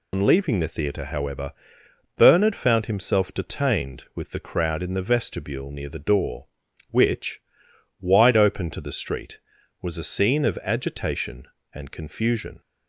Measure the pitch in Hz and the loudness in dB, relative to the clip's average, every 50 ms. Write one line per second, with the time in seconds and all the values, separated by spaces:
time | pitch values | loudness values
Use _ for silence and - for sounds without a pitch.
0 | _ _ - 95 98 117 156 196 185 - 117 92 80 76 - - 76 71 69 73 | _ _ -2 0 4 4 4 2 2 0 0 0 0 -2 -2 -4 -4 -4 -4 -6
1 | 69 69 76 73 71 69 69 69 69 69 _ _ _ - - - - _ _ _ | -8 -6 -4 -4 -4 -4 -4 -6 -8 -8 _ _ _ -20 -20 -20 -20 _ _ _
2 | _ _ _ - 117 127 156 180 202 220 196 - - 123 117 113 104 - 104 98 | _ _ _ 6 8 8 8 8 4 0 -2 0 0 2 2 2 0 -2 -4 -4
3 | - - 104 98 95 - - - 95 - - - 143 135 113 85 69 67 65 69 | -2 0 0 0 0 0 -4 -6 -4 -4 -4 -2 0 0 0 0 -2 -4 -10 -14
4 | - _ _ 85 80 _ - 85 - - - 90 82 80 80 80 90 90 92 95 | -16 _ _ -8 -8 _ -8 -10 -10 -4 -2 0 0 0 0 -2 -2 -2 -2 -4
5 | 92 104 120 117 - - - 87 73 73 69 67 67 69 71 71 71 71 71 76 | 0 0 0 0 0 -4 -8 -8 -6 -6 -8 -8 -6 -8 -8 -8 -8 -8 -8 -6
6 | 71 - 104 98 85 67 62 62 - _ _ _ _ _ _ _ _ _ - 120 | 0 2 2 2 2 -2 -6 -8 -14 _ _ _ _ _ _ _ _ _ 4 4
7 | 117 76 - - - - - - _ _ _ _ _ _ _ _ _ _ _ _ | 4 4 2 -2 -6 -10 -10 -10 _ _ _ _ _ _ _ _ _ _ _ _
8 | 95 90 92 101 117 127 117 110 104 101 - - 90 82 - 87 71 73 - - | 0 4 6 6 6 6 6 6 4 4 2 0 -6 -4 -6 -6 -8 -8 -8 -8
9 | - - 80 64 57 - - _ _ _ _ _ _ _ _ _ - 90 80 82 | -6 -6 -6 -6 -6 -12 -18 _ _ _ _ _ _ _ _ _ -8 -6 -6 -6
10 | 82 - - - 101 110 135 151 147 110 87 - - 95 110 123 - - - - | -6 -6 0 0 2 2 2 2 0 -2 -2 -4 -4 -4 -4 -2 -2 -6 -6 -4
11 | - 82 73 - - - 62 64 65 _ _ _ _ _ - - 71 67 - - | -4 -4 -2 -4 -6 -8 -10 -14 -16 _ _ _ _ _ -12 -12 -12 -10 -10 -10
12 | 80 78 - - 113 117 120 110 - - 95 90 _ _ _ _ _ | -10 -10 -6 -2 -2 0 0 -2 -4 -10 -14 -14 _ _ _ _ _